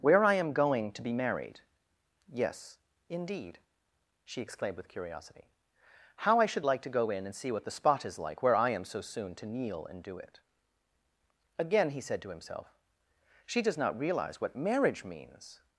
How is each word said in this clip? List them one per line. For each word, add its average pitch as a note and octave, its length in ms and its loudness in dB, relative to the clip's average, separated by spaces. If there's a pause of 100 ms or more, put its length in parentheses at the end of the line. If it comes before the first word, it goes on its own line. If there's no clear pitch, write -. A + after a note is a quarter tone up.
"Where F3+ 240 8
I G3+ 80 6
am F3 180 2
going B2+ 420 2
to - 100 -10
be A#2+ 100 -2
married?" F#2+ 480 -2 (640)
"Yes." - 520 -4 (280)
"Indeed!" E3+ 520 -8 (680)
she - 160 -8
exclaimed G#2+ 340 -4
with F2+ 120 -12
curiosity. E2 600 -10 (680)
"How A3+ 240 4
I A3 80 6
should F3 180 2
like C3+ 200 4
to B2+ 140 -2
go A2+ 120 4
in F#2+ 160 -2
and G2 100 -8
see C3 160 -4
what G#2+ 140 -2
the - 120 -8
spot C#3+ 280 4
is F#2 120 -6
like D#2 240 -6
where B2 140 6
I A#2 140 4
am F#2+ 160 -2
so G2+ 160 -8
soon F#2+ 340 -8
to - 100 -12
kneel G#2+ 400 -6
and F2+ 160 -12
do F#2 160 -10
it." - 220 -18 (1160)
Again E3 320 2
he C#3 100 -6
said G#2 220 -6
to G2+ 80 -10
himself, - 440 -12 (720)
"She - 160 -2
does G3+ 140 0
not B2 240 0
realize D3 400 -2
what - 160 -2
marriage F#3+ 480 0
means!" D#2+ 560 -16 (180)